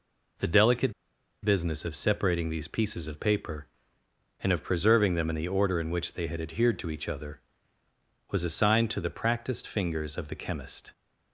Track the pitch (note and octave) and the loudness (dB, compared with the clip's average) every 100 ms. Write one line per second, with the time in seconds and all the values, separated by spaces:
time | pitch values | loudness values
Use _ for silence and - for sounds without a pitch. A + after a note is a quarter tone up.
0 | _ _ _ _ F2+ G2+ A2+ B2 B2+ - | _ _ _ _ 4 6 6 4 -2 -4
1 | _ _ _ _ G2+ G2 E2 D#2 F2 D#2 | _ _ _ _ 2 2 2 -2 -4 -2
2 | A2 G#2 F#2+ F2 D#2+ D#2+ D2+ - G#2+ F2+ | 0 2 2 0 -2 -4 -4 -2 -2 -4
3 | D2+ D2+ G#2+ G#2 - D#2 - _ _ _ | -8 -2 0 0 -2 -10 -12 _ _ _
4 | _ _ _ _ G2 F2 - F2 F#2+ A#2 | _ _ _ _ 0 0 0 2 4 6
5 | G2+ E2+ D#2+ D#2+ E2+ F#2+ G2 F2 D#2+ E2+ | 4 2 0 -2 0 0 2 0 0 -2
6 | - - E2 D#2+ D#2+ E2+ A#2+ G2 E2+ D2+ | -4 -6 -4 -4 -6 0 0 0 -4 -4
7 | - C#2+ D2 D2 _ _ _ _ _ _ | -6 -6 -8 -12 _ _ _ _ _ _
8 | _ _ _ F#2+ E2+ - G#2 A2+ A2+ - | _ _ _ -2 -2 2 4 4 2 -2
9 | E2+ - A2+ A#2 - A#2+ - - F2 D#2 | -4 -2 -2 -2 -2 -6 -4 -2 0 -2
10 | D2+ - D#2 D#2 - D#2 C2+ - - _ | -4 -6 -6 -8 -6 -6 -6 -12 -14 _
11 | _ _ _ | _ _ _